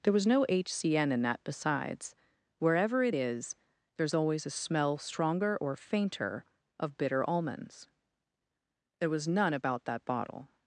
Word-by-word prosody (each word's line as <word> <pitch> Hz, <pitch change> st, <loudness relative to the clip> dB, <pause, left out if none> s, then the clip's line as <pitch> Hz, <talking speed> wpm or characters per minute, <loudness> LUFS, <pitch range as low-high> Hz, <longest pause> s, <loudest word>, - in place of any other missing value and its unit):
There 205 Hz, -, +5 dB
was 210 Hz, 0 st, +4 dB
no 265 Hz, +3 st, +6 dB
H 185 Hz, 0 st, +1 dB
C 160 Hz, -2 st, +2 dB
N 150 Hz, -2 st, +3 dB
in 125 Hz, -2 st, +1 dB
that 120 Hz, 0 st, 0 dB
besides, -, -, -3 dB, 0.4 s
wherever 190 Hz, +11 st, +4 dB
it 245 Hz, -, +2 dB
is, 120 Hz, -3 st, -2 dB, 0.4 s
there's 160 Hz, 0 st, 0 dB
always 155 Hz, -1 st, +1 dB
a 145 Hz, -, -6 dB
smell 145 Hz, -1 st, 0 dB
stronger 170 Hz, +8 st, 0 dB
or 135 Hz, -1 st, -2 dB
fainter 195 Hz, -, -2 dB, 0.3 s
of 150 Hz, -3 st, -5 dB
bitter 135 Hz, -2 st, +1 dB
almonds. 170 Hz, -2 st, -4 dB, 1.1 s
There 170 Hz, -, +1 dB
was 155 Hz, 0 st, -2 dB
none 180 Hz, -1 st, +3 dB
about 130 Hz, -3 st, -2 dB
that 115 Hz, -1 st, -5 dB
bottle." 125 Hz, +2 st, -5 dB
155 Hz, 160 wpm, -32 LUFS, 135-180 Hz, 1.1 s, no